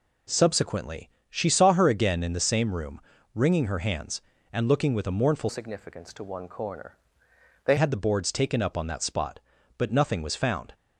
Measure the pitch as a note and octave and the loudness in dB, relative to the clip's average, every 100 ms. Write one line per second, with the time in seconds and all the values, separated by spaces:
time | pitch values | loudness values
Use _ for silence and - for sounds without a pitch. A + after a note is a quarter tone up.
0 | _ _ - - E3+ - - G2+ C2+ D#2+ | _ _ -6 2 4 4 -2 -4 -6 -12
1 | - _ _ - E3+ - F#3 F3+ F3 G#2 | -14 _ _ -2 0 6 6 6 4 4
2 | G#2 E2+ E2+ F2 - A2+ A2+ F2+ D2 C#2+ | 2 2 -2 -2 0 0 0 -2 -6 -12
3 | _ _ _ G#2+ C#3+ F3+ A2 F#2+ G2+ D#2+ | _ _ _ 0 2 2 0 -2 -2 -4
4 | - - _ _ _ G#2+ A#2 C#3 D3+ A2+ | -6 -12 _ _ _ -4 0 2 2 0
5 | F#2+ F#2+ C3+ D3+ - - A2+ G2+ - E2 | 0 0 2 2 -2 -4 -10 -12 -12 -16
6 | F2 - G2 F#2 F2+ - G#2+ E2+ - _ | -16 -14 -10 -10 -10 -8 -8 -8 -14 _
7 | _ _ _ _ _ _ - C#3 D3+ A#2+ | _ _ _ _ _ _ 0 2 2 0
8 | G#2+ G2+ F2+ - C3+ B2+ F#2+ - D#2+ D#2 | 2 0 0 -2 0 0 0 -2 -4 -4
9 | - - D2 - _ _ _ - A#2 B2+ | -4 -4 -4 -8 _ _ _ -6 0 2
10 | C#3+ F#2 D#2 - C3 F2 - - _ | 2 -2 -4 -2 -2 -2 -8 -20 _